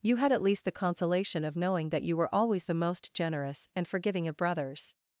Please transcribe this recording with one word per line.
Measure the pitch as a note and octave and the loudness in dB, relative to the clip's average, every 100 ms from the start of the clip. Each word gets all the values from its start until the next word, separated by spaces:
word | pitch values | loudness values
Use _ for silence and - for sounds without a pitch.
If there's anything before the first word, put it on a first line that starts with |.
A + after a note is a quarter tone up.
You | G#3+ | 2
had | A#3+ C#4 | 4 4
at | B3+ | 4
least | G3 G3+ | 2 2
the | - | -2
consolation | - F3+ F3 E3+ F3+ G3 E3+ | -2 -2 0 0 2 0 -2
of | D3+ | -2
knowing | D#3 F3+ F3+ D#3 | -2 0 0 0
that | D3+ | -2
you | E3+ E3 | 0 0
were | E3 | 2
always | G3 A#3 F#3+ | 2 2 0
the | - | 0
most | E3 E3+ F3+ - | 0 0 -2 -8
generous | - E3 D3+ C#3 C#3+ - | -2 -2 0 -4 -6 -6
and | F#3 F3 | -6 -4
forgiving | F#3+ G#3 F#3 E3 | -2 -2 -2 -4
of | |
brothers. | D3+ F3 F3 C3+ C#3+ - _ _ _ | -2 -2 0 -4 -6 -10 _ _ _